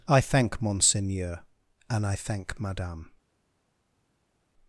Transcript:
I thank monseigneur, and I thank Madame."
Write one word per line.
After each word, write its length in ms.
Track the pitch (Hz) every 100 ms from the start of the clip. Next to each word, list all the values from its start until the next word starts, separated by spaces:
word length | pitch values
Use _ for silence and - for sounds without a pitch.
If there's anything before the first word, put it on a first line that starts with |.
| -
I 120 | 139
thank 420 | - 143 117 -
monseigneur, 800 | 107 98 - 107 98 95 87 85 - _ _ _ _
and 160 | 110 101
I 100 | 98
thank 440 | - 104 92 -
Madame." 520 | 101 95 90 80 80 _ _ _ _ _ _ _ _ _ _ _ _ _ _ _